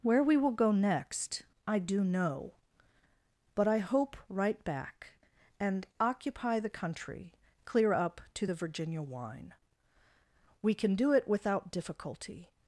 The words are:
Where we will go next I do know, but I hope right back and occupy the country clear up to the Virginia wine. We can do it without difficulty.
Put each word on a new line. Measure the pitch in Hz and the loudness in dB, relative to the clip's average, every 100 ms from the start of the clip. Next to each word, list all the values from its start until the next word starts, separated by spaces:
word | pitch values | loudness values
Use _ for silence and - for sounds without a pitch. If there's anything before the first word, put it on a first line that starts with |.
Where | 233 247 | 4 4
we | 294 | 6
will | 302 277 | 6 4
go | 226 220 | 4 4
next | 202 202 156 - - - - - _ - | 6 4 2 -2 -8 -6 -8 -12 _ -4
I | 208 | -2
do | 180 196 | 0 0
know, | 190 185 175 135 - _ _ _ _ _ _ _ _ _ _ | 2 2 0 -2 -10 _ _ _ _ _ _ _ _ _ _
but | - 208 | 0 2
I | 220 | 2
hope | 180 269 277 - - | 2 2 2 -6 -8
right | 190 202 - | -2 0 0
back | - 139 - - - _ _ _ _ _ | -4 -6 -8 -14 -20 _ _ _ _ _
and | 202 190 - _ | -4 -2 -6 _
occupy | 226 254 285 - 240 226 | 0 0 -8 -6 -2 -2
the | 214 | -2
country | - 170 160 - - 180 _ _ _ | -6 -6 -6 -10 -12 -14 _ _ _
clear | - 233 220 | -2 2 4
up | 180 175 - - | 2 0 -4 -16
to | - | -6
the | 190 | -4
Virginia | 170 165 156 160 165 | -4 -6 -6 -6 -6
wine. | 143 127 117 113 - - _ _ _ _ _ _ _ _ _ _ | -8 -10 -12 -14 -18 -20 _ _ _ _ _ _ _ _ _ _
We | 208 | 0
can | 208 214 | 2 0
do | 190 277 | 2 4
it | 277 - | 2 2
without | 208 214 196 175 | -2 0 -4 -4
difficulty. | 180 - - 147 143 - 147 175 _ | -8 -8 -12 -12 -12 -14 -16 -20 _